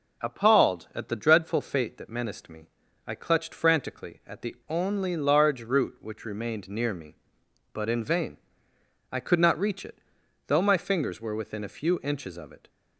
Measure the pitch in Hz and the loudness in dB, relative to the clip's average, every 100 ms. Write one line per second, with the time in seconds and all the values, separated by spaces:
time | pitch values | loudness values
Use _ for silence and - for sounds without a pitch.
0 | _ _ 120 - 208 214 117 90 - 117 | _ _ -8 2 6 6 6 2 -6 -10
1 | 113 113 151 165 160 156 - 139 110 - | -6 -2 6 4 4 -4 0 -2 -2 -6
2 | - 117 117 92 - 80 80 _ _ _ | -8 -4 -4 -6 -14 -18 -18 _ _ _
3 | - 113 - 165 - - 160 160 - - | -10 -10 0 0 0 0 2 2 -2 -10
4 | 87 - - 104 120 - _ 165 190 202 | -14 -14 -16 -8 -8 -10 _ -4 -2 -2
5 | 185 170 143 147 151 131 113 135 107 - | -2 0 4 6 4 2 0 2 2 -4
6 | 107 107 113 101 117 110 92 104 120 92 | -12 -10 -8 -4 -4 -4 -6 -2 -2 -4
7 | 78 _ _ _ _ _ _ 113 107 120 | -10 _ _ _ _ _ _ -6 -2 -2
8 | 110 175 113 76 _ _ _ _ _ _ | -2 -2 -4 -10 _ _ _ _ _ _
9 | _ 127 - - 170 - 202 - - - | _ -10 0 4 4 2 -4 -4 -12 -16
10 | _ _ _ _ _ 147 202 190 - 190 | _ _ _ _ _ 2 2 0 0 -2
11 | 113 87 110 107 107 107 101 - 160 175 | -2 -4 -6 -6 -6 -6 -8 -4 -2 -2
12 | 143 143 95 85 73 76 _ _ _ | -2 -6 -6 -10 -14 -18 _ _ _